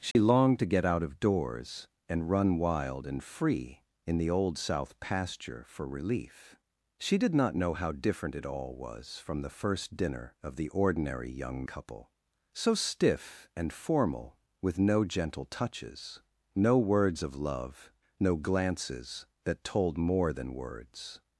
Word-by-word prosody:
She 120 - +5
longed 125 +4 +7
to - - 0
get 95 -2 +5
out 85 -2 +3
of 70 -5 -6
doors 65 - -1 0.2
and 85 0 -1
run 100 -2 +4
wild 75 -6 -1
and 70 -1 -5
free 65 +1 -2 0.2
in 85 0 +1
the 85 0 +1
old 90 -3 +1
south - - -3
pasture 95 -2 -5
for - - -8
relief. 70 +1 -5 0.5
She 200 - +3
did 245 -7 +3
not 135 -4 +4
know 90 -1 +1
how 85 -3 -2
different 70 -4 -2
it - - -8
all 65 -2 -6
was 65 - -10
from 75 -3 -5
the 70 - -7
first 100 -2 -3
dinner 60 -2 -4
of - - -9
the 80 +1 -4
ordinary 80 -11 0
young 65 0 -7
couple; - - -13 0.4
so 230 -1 +3
stiff - - +1
and - - -4
formal, - - 0 0.2
with 95 -1 -1
no 105 +2 +5
gentle 85 -7 -3
touches, - - -7 0.3
no 115 +6 +6
words 100 -7 +4
of 70 -3 -5
love, 70 -3 -6 0.3
no 90 -3 +4
glances 85 -7 -2 0.2
that - - -2
told 85 -3 0
more 85 -1 +3
than 65 -1 -8
words. 65 -1 -11
85 Hz, 155 wpm, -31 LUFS, 65-95 Hz, 0.5 s, longed